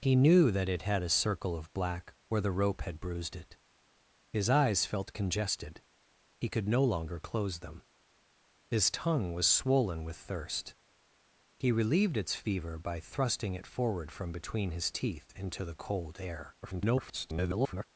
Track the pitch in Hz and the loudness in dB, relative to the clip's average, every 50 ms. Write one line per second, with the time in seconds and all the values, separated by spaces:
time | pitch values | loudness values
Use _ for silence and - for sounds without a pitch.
0 | - 135 131 131 135 151 175 180 165 120 95 98 95 92 92 87 - 104 101 95 | 4 6 6 8 8 10 10 8 8 6 4 2 2 2 0 -2 0 0 0 2
1 | 87 85 - - - 110 98 - - 92 85 80 78 - _ 95 92 90 87 90 | 2 2 0 2 2 0 -2 0 -2 -2 -2 -4 -6 -6 _ -2 -2 0 -2 -4
2 | - - - _ _ _ 113 107 95 101 90 92 101 101 98 - - 92 82 78 | -8 -14 -20 _ _ _ -2 0 0 0 2 2 2 2 2 0 -4 -6 -6 -6
3 | - 90 87 87 85 - - 82 80 _ - _ _ _ _ _ _ _ _ _ | -6 -4 -4 -4 -6 -6 -8 -10 -12 _ -20 _ _ _ _ _ _ _ _ _
4 | _ _ _ _ _ _ - 110 98 104 131 151 143 120 101 - - - - 98 | _ _ _ _ _ _ -2 0 2 4 4 6 4 4 2 0 0 -2 -2 -4
5 | 98 - - - 101 92 - 104 107 95 - - - - 78 - _ _ _ _ | -4 -4 -4 -2 -2 0 0 0 -2 -2 -4 -4 -6 -10 -10 -16 _ _ _ _
6 | _ _ _ _ _ _ _ _ - 110 - 117 98 101 113 127 139 127 95 82 | _ _ _ _ _ _ _ _ -6 -2 -2 -2 0 2 2 4 4 2 2 0
7 | 82 80 87 80 - - - 113 104 98 87 82 - 76 76 71 - _ _ _ | -2 -4 -6 -8 -8 -4 -2 -2 -2 -2 -4 -6 -10 -12 -14 -16 -18 _ _ _
8 | _ _ _ _ _ _ _ _ _ _ _ _ _ _ 117 110 101 - - - | _ _ _ _ _ _ _ _ _ _ _ _ _ _ 0 2 2 2 0 0
9 | - 165 165 135 98 87 85 87 - - - - - 131 131 139 120 92 82 82 | 0 2 2 2 0 0 -2 0 2 4 2 2 2 2 2 2 2 0 -2 -4
10 | 80 80 80 - - - 98 85 76 - - - - - - _ _ _ _ _ | -6 -6 -8 -10 -8 -8 -6 -6 -6 -6 -8 -10 -10 -12 -20 _ _ _ _ _
11 | _ _ _ _ _ _ _ _ _ _ _ _ - 127 117 113 110 107 143 190 | _ _ _ _ _ _ _ _ _ _ _ _ 0 2 2 4 2 4 4 4
12 | 208 190 143 110 95 - - - - 107 98 92 80 82 80 80 80 87 85 82 | 4 2 2 0 -2 -2 -6 -4 -2 -2 -2 0 -2 -4 -8 -6 -4 -4 -4 -4
13 | - - - - 135 120 - - - 98 92 90 - - - - 123 117 101 90 | -6 -6 -2 -2 0 0 0 -2 -2 -4 -4 -4 -8 -8 -4 -2 0 0 0 -2
14 | 80 - - - 98 87 82 87 - - - 110 101 90 82 87 85 - - - | -4 -6 -8 -6 -6 -4 -4 -6 -6 -4 -2 -2 -2 0 -2 -2 -4 -4 -4 -2
15 | - 113 85 - - - - 92 95 92 - - 95 85 80 - - - 107 92 | -4 -4 -4 -4 -10 -16 -10 -8 -6 -6 -4 -6 -6 -8 -8 -10 -4 -4 -2 -2
16 | 85 80 80 - 92 90 85 80 76 - - _ - - 98 90 85 110 123 131 | -2 -6 -8 -8 -8 -8 -6 -8 -10 -14 -14 _ -10 -8 -4 0 2 2 2 2
17 | - - - - - - 80 80 90 87 80 104 131 - 90 92 - _ _ | 0 -4 -10 -10 -8 -4 -2 0 0 0 2 0 0 -2 -2 -8 -8 _ _